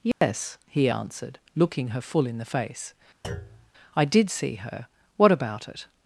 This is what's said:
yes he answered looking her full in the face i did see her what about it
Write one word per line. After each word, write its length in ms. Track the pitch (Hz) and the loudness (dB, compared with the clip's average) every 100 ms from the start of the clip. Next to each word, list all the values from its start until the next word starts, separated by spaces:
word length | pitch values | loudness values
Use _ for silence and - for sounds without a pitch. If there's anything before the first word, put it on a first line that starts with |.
yes 540 | 233 - 131 - - - _ | -2 2 0 0 -10 -14 _
he 220 | 147 131 | 2 2
answered 520 | 113 104 - 123 - _ | 2 -6 -10 -14 -14 _
looking 340 | 156 165 - 127 | 0 0 0 -4
her 140 | 123 | -6
full 240 | - 165 123 | -2 0 0
in 100 | 117 | -4
the 80 | |
face 480 | 113 139 113 - - _ _ _ - - - - _ _ - | -4 -4 -4 -8 -16 _ _ _ -12 -10 -12 -20 _ _ -6
i 100 | - | 0
did 260 | 143 214 196 | 4 4 4
see 240 | - 135 | -2 -6
her 320 | 110 101 - - _ _ | -6 -10 -12 -14 _ _
what 160 | - 208 | 4 6
about 380 | 160 120 107 - | 6 0 -6 -12
it 160 | - - _ | -16 -18 _